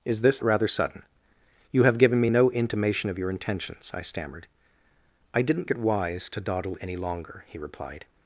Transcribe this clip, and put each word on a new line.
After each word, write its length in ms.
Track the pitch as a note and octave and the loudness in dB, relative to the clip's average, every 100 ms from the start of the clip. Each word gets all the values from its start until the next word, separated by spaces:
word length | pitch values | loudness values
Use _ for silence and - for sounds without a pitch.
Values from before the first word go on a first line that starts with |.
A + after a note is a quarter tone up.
"Is 160 | - A2 | -4 2
this 200 | B2 C3 | 2 2
rather 240 | A2+ G#2+ A2 | 2 2 2
sudden? 360 | - E2+ - _ _ _ _ _ _ _ | 0 -2 -4 _ _ _ _ _ _ _
You 120 | C3 | 4
have 140 | B2+ A#2 | 4 8
given 220 | B2+ A#2+ | 6 6
me 100 | A#2 | 4
no 240 | A#2 B2+ | 6 4
intimation 580 | A#2+ A#2 G#2+ G#2 G#2 G#2 | 4 -2 0 0 0 -4
of 100 | F#2 | -4
your 100 | F#2 | -4
intentions," 600 | F#2+ - G2 - - - | -4 -4 -4 -6 -10 -10
I 80 | F2+ | -6
stammered. 460 | F#2 - D2 D2+ - _ _ _ _ _ _ _ _ | -6 -6 -10 -12 -18 _ _ _ _ _ _ _ _
"I 80 | A#2+ | 0
didn't 280 | C3 E3 F3+ | 2 0 -2
it 80 | B2 | -2
wise 500 | A2 G#2 F2 F2+ - | 0 0 -2 -4 -8
to 100 | - | -8
dawdle 380 | G2 F#2 F#2 F2 | -4 -4 -4 -8
any 160 | F#2 F2+ | -8 -6
longer," 480 | F2+ F2 D#2+ - - | -6 -6 -10 -18 -16
he 100 | E2 | -12
replied. 460 | D2+ - C#2 D2 - _ | -12 -10 -12 -12 -18 _